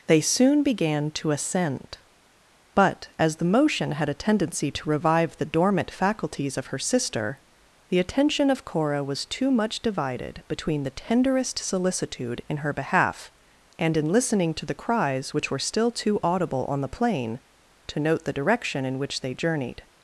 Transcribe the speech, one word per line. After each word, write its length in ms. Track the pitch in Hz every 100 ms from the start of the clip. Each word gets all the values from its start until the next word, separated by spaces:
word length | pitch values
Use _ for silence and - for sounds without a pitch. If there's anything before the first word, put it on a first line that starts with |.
| -
They 140 | 160
soon 420 | 156 - 262 294
began 480 | 285 220 160 151 151
to 200 | - 156
ascend; 680 | 147 - 185 170 127 - - _ _ _ _ _ _ _
but 360 | - 185 - - -
as 160 | 160
the 100 | 156
motion 480 | 170 220 302 - 143
had 160 | 139 147
a 60 |
tendency 560 | 143 - 214 165 - 147
to 180 | - 156
revive 480 | 151 160 165 165 -
the 80 |
dormant 460 | 143 160 190 190 -
faculties 680 | - 190 220 156 - 139 135
of 100 | -
her 120 | 135
sister, 640 | - 254 - - 107 131 _ _ _ _ _
the 100 | 180
attention 500 | 180 - 294 - 277
of 160 | 262
Cora 380 | - 165 151 143
was 220 | 139 143
too 260 | - - 262
much 300 | 247 214 -
divided 600 | 233 185 135 123 65 - -
between 360 | 156 - 151
the 140 | 135 -
tenderest 600 | - 233 262 262 247 -
solicitude 840 | - 190 185 180 - - 120 120 -
in 80 | 151
her 160 | 147
behalf, 580 | 143 135 185 117 - - _ _ _ _ -
and 180 | 160
in 160 | 156 151
listening 420 | 214 247 208 165
to 100 | 156
the 100 | 151
cries 600 | 151 - 233 151 131 135
which 180 | 151 -
were 80 | 135
still 320 | - 214 233
too 280 | - 214 208
audible 420 | 170 185 160 135 -
on 160 | 139
the 60 | 135
plain, 520 | - 240 165 117 113 _ _ _ _ -
to 120 | -
note 260 | 156 165 -
the 80 |
direction 520 | 143 143 233 - 143 131
in 140 | 131
which 200 | 139 -
they 140 | 131
journeyed. 500 | 127 165 160 120 - - _